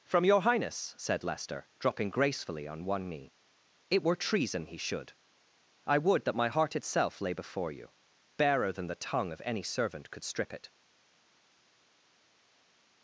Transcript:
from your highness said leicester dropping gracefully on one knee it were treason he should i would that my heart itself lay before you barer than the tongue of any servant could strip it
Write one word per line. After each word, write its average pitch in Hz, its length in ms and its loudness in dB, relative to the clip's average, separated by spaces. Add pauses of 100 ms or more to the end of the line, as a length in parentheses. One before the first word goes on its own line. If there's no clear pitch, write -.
from 175 200 4
your 196 160 8
highness 185 560 0
said - 260 0
leicester 78 440 -4 (120)
dropping 113 300 0
gracefully 95 580 -2
on 78 180 -8
one 95 220 -2
knee 71 240 -10 (580)
it 185 140 2
were 170 120 2
treason 110 500 0
he 80 120 -12
should 76 360 -6 (720)
i 143 120 4
would 156 280 4
that 120 100 0
my 117 140 2
heart 151 280 0
itself - 460 0
lay 92 120 0
before 87 380 -4
you 60 200 -12 (460)
barer 139 340 4
than 90 160 -4
the 85 80 -2
tongue 101 360 -2
of 80 140 -10
any 113 160 -2
servant 95 480 -4
could - 140 -12
strip - 280 -4
it - 180 -12 (2250)